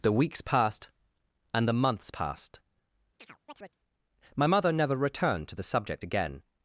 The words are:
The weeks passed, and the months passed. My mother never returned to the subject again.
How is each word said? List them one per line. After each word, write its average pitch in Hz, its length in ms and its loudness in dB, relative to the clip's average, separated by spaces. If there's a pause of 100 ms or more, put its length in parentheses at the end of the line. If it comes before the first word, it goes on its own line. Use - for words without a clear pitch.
The 110 80 4
weeks 135 300 2
passed, - 480 0 (640)
and 113 160 4
the 117 80 2
months 123 320 0
passed. - 520 -8 (1800)
My 143 100 2
mother 180 240 4
never 151 280 2
returned 135 500 -2
to - 80 -14
the 95 80 -6
subject 104 400 -2
again. 85 400 -4 (220)